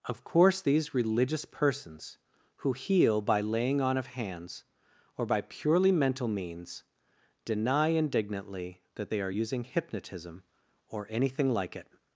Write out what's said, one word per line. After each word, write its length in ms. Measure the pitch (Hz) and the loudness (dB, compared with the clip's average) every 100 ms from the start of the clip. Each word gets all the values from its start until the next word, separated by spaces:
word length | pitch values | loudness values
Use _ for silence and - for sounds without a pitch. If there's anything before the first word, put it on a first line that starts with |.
Of 180 | - 117 | -6 -8
course 380 | - 165 190 180 | 0 6 6 6
these 340 | 143 151 147 | 2 2 2
religious 500 | 131 110 110 131 151 | 0 2 2 2 -2
persons 720 | - - 147 131 - 78 - - _ _ _ _ | -8 0 0 0 -12 -16 -16 -20 _ _ _ _
who 160 | 139 | -4
heal 480 | 127 - 190 127 107 | -4 0 4 6 4
by 200 | 104 104 | 2 2
laying 400 | 107 113 123 143 | 2 0 0 0
on 160 | 131 131 | 0 -2
of 100 | 127 | -4
hands 560 | 131 101 87 87 - _ _ _ _ _ | -8 -6 -8 -10 -16 _ _ _ _ _
or 120 | - 113 | -6 0
by 140 | 110 | 0
purely 500 | - - 151 170 190 | -2 -4 2 4 4
mental 360 | 180 135 127 120 | 4 2 0 -2
means 560 | 101 87 85 87 - _ _ _ _ _ _ | -2 -4 -8 -12 -14 _ _ _ _ _ _
deny 440 | - 107 113 143 156 | -4 -2 2 2 2
indignantly 920 | 165 156 123 101 101 98 95 90 90 _ | 2 2 0 0 -6 -6 -8 -8 -10 _
that 160 | - 101 | -10 -4
they 100 | 104 | -2
are 120 | 98 | -2
using 340 | 98 110 127 | -2 -2 -4
hypnotism 800 | 120 175 - 101 - 92 85 87 _ _ _ _ _ | -2 -4 -4 -10 -8 -12 -12 -16 _ _ _ _ _
or 200 | 107 104 | -8 -4
anything 420 | 110 131 131 135 | -2 -2 0 0
like 240 | 110 92 | 0 -2
it. 120 | 92 - _ _ | -8 -16 _ _